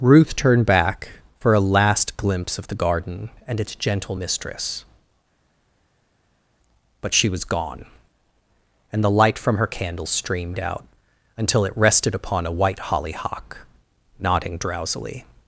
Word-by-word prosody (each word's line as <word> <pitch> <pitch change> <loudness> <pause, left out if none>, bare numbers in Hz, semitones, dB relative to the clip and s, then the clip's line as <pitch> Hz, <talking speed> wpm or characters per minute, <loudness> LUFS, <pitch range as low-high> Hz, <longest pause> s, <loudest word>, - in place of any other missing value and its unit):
Ruth 145 +5 +8
turned 120 -4 +4
back - - +2 0.3
for 110 - +3
a 105 - +6
last 100 +2 +3
glimpse 95 -3 -2
of - - -12
the - - -7
garden 90 +4 -3 0.2
and 120 -3 -4
its 110 +1 -5
gentle 100 -3 -3
mistress, 95 -2 -4 2.2
but - - -6
she 115 - +6
was 90 -3 -5
gone, - - -5 1.1
and 105 0 -1
the 100 - +4
light 110 +1 +5
from 115 -5 0
her 115 - +2
candle 85 -6 -7
streamed 90 +1 -3
out - - -6 0.5
until 110 -2 +2
it 105 - -10
rested 110 0 +5
upon 85 -2 -4
a 85 - -5
white 95 +2 0
hollyhock, - - -6 0.6
nodding 85 - -1
drowsily. 85 -7 -6
100 Hz, 135 wpm, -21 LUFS, 90-110 Hz, 2.2 s, Ruth